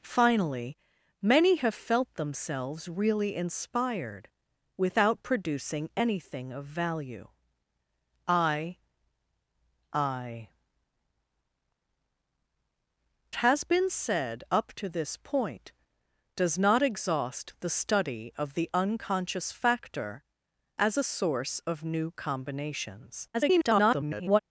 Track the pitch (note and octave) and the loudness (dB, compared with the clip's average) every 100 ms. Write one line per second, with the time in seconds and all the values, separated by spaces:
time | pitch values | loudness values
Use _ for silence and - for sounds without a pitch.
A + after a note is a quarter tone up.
0 | - - A#3+ A#3 E3 B2+ A#2+ - _ _ | 0 4 6 4 2 -2 -6 -12 _ _
1 | _ _ G3+ C#4 F4+ F4 A#3 - - A#3 | _ _ 4 6 8 6 2 -2 0 0
2 | C4 - D3 C#3 - C3+ B2+ D#3+ F3 E3+ | 0 -4 -4 -4 -4 -4 -4 -6 -8 0
3 | G#3+ G#3+ G#3 - F3 - - A#3+ B3+ G#3+ | 0 2 -2 -2 -4 -4 -4 -2 -2 -2
4 | A#2+ G2+ - _ _ _ _ - F#3 A3+ | -6 -8 -16 _ _ _ _ -2 2 4
5 | G#3 A3+ - B3 F3 C#3+ - D3+ D#3 - | 4 2 0 0 0 -4 -4 -4 -4 0
6 | A#3 G3 - C3+ B2+ B2+ C#3+ D#3 E3+ E3 | 0 -2 -6 -10 -8 -10 -8 -4 -2 -2
7 | C3+ A2 - _ _ _ _ _ _ _ | -6 -10 -14 _ _ _ _ _ _ _
8 | _ _ - F3 E3 D3+ E3 F3+ _ _ | _ _ 0 2 2 0 -4 -10 _ _
9 | _ _ _ _ _ _ _ _ _ D3+ | _ _ _ _ _ _ _ _ _ -2
10 | C#3 C3 B2 A#2 A2 _ _ _ _ _ | -2 -2 -8 -12 -14 _ _ _ _ _
11 | _ _ _ _ _ _ _ _ _ _ | _ _ _ _ _ _ _ _ _ _
12 | _ _ _ _ _ _ _ _ _ _ | _ _ _ _ _ _ _ _ _ _
13 | _ _ _ - A#3+ D4 - F4 F#4+ - | _ _ _ 0 2 2 2 0 2 -2
14 | - F3+ B2+ A#2 - G#3 - - F#3+ E3 | -2 0 0 -4 0 -2 -2 -10 -6 -4
15 | D#3 - - C#4 G3+ B2 - _ _ _ | -6 -8 -4 -2 -2 -6 -18 _ _ _
16 | _ _ _ - F3+ F3 G3 A#3 C#4 G3+ | _ _ _ -2 0 2 4 4 2 0
17 | - D#3 B2 - - - F3 - - G#3 | -2 0 -2 -6 -14 -8 -4 -4 2 2
18 | F3 A2+ A2+ - D3 D#3 D#3+ F3+ F#3+ A3 | 2 -6 -8 -6 -4 -2 0 0 0 -2
19 | - F#3+ F3+ F#3 - - B3 A#3+ - D3 | -2 -2 -2 -6 -8 -2 0 0 -4 -8
20 | G#2+ A2 _ _ _ _ _ - G#3 C4+ | -8 -10 _ _ _ _ _ 0 0 2
21 | C4+ - F3+ B2+ C3+ - - D#3 D#3+ D#3+ | -2 -2 0 0 -2 -6 -6 -4 -4 -2
22 | D#3+ - D3+ C3+ C3 C#3 D3+ D3 - G2 | -4 -4 -4 -4 -4 -6 -6 -6 -8 -12
23 | A#2 - - A#3 F#4 F4+ C4+ G#3 G#3+ A#3+ | -14 -14 -6 -2 2 4 4 6 6 4
24 | D3 - F3+ G#3 _ | -2 -4 2 2 _